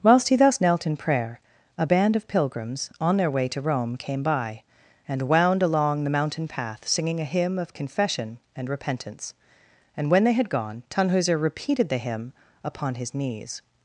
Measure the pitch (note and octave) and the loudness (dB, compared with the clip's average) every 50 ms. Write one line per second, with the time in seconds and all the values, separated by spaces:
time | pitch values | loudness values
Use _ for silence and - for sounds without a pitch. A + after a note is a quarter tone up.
0 | - G#3+ A#3+ B3+ B3 - C4 A#3+ C4+ C#4 B3+ - F3+ F3 E3+ E3+ - D#3+ D3+ - | 8 8 6 6 6 2 4 6 6 4 6 4 2 2 2 2 0 -4 -4 -2
1 | - - C#3+ B2 A#2 A2+ A#2 - _ _ _ _ _ _ _ - E3 D3 F3 F3+ | 0 0 0 0 0 -4 -8 -16 _ _ _ _ _ _ _ -4 2 2 4 4
2 | G3 A3 G#3+ A3 - - - F#3+ D3 C3 - B2 A2 A2+ B2+ C#3 - - - _ | 4 4 2 0 -2 0 0 0 0 0 -2 -6 -6 -6 -6 -8 -10 -12 -8 _
3 | E3 E3 F#3+ G3 F#3 D#3 C3+ C3+ C3 B2+ - C#3+ C3+ D#3+ D3 B2+ A#2+ A#2 A#2+ C3 | 0 0 2 2 2 0 0 0 -2 -2 -4 -4 -2 0 0 0 -2 -4 -6 -6
4 | - - C#3 C#3 C#3 D#3+ D#3 C3+ A#2 A2 A2 A2 _ _ _ _ _ _ _ _ | -6 -6 -4 -2 0 0 -2 -2 -2 -6 -10 -12 _ _ _ _ _ _ _ _
5 | _ - C#3 C3 C3+ B2+ D#3 E3 F3 F3+ F#3+ F#3+ F#3 E3 D#3+ D#3 D3+ D3 D3 D3 | _ -6 -4 -4 0 2 4 4 4 4 4 2 2 2 2 2 2 2 0 0
6 | D3 C#3+ D3 C#3+ D3 D#3 - D#3+ D#3+ D3+ - - B2 A2+ A2 - - - - - | 0 0 0 0 0 -2 -4 -6 -8 -6 -6 -8 -6 -6 -8 -10 -6 -4 -4 -2
7 | D#3 E3 E3 E3 D#3 C3+ D3 F3+ F3 F3+ F#3+ F#3 E3+ - _ - C#3+ C3+ - - | -2 -2 -4 -4 -4 -2 -2 -2 0 0 -2 -4 -6 -6 _ -10 -10 -6 -2 -2
8 | G3+ G3 - - A2+ A2 A2+ A#2+ _ _ _ C#3 B2+ B2+ C#3+ C#3 - D3 B2+ A#2+ | -2 -2 -2 -6 -6 -8 -10 -14 _ _ _ -8 -6 -6 -6 -4 -4 -4 -4 -4
9 | - G#2+ A2 - - - - _ _ _ _ _ _ _ _ _ _ _ _ - | -6 -14 -12 -12 -14 -16 -16 _ _ _ _ _ _ _ _ _ _ _ _ -4
10 | D3 D3 E3+ F#3+ G#3+ A#3+ A#3 A#3+ B3 G3 - B2 A2 G#2+ G#2+ A#2+ - _ - G3 | 0 4 4 4 6 4 4 2 0 0 -2 -4 -4 -4 -10 -12 -14 _ -2 0
11 | F#3+ F#3 F#3 F#3 E3+ F3+ E3+ D3+ D#3 D#3 - - - - C#4+ - A3 D3+ C3+ A#2+ | 2 2 2 2 2 2 0 2 0 -2 -2 -4 -4 -2 0 0 0 0 0 -4
12 | A2 B2 A2+ A2 A2+ B2 - _ _ _ _ _ - C#3+ - - C#3+ C3+ B2 A#2+ | -2 -4 -6 -6 -8 -12 -14 _ _ _ _ _ -10 -10 -6 -4 -6 -4 -4 -6
13 | B2+ A2+ - C#3 C#3 C3 A2+ G#2+ A2 A#2+ - - _ _ _ _ | -8 -8 -6 -4 -4 -4 -6 -8 -10 -12 -14 -16 _ _ _ _